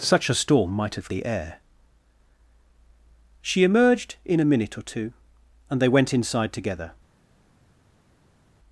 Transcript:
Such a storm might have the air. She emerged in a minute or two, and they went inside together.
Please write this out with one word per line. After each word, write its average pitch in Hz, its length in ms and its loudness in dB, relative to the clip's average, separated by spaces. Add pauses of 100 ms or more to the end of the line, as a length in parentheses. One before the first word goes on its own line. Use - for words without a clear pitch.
Such - 280 2
a 127 40 0
storm 107 360 2
might 104 240 -4
have - 160 -10
the 95 160 -6
air. 87 340 -8 (1800)
She - 220 0
emerged 240 600 2
in 170 160 0
a 160 60 2
minute 123 320 2
or 113 60 -12
two, 113 300 -8 (580)
and 127 100 -2
they 127 80 4
went 131 240 4
inside 113 400 -2
together. 92 420 -8 (1800)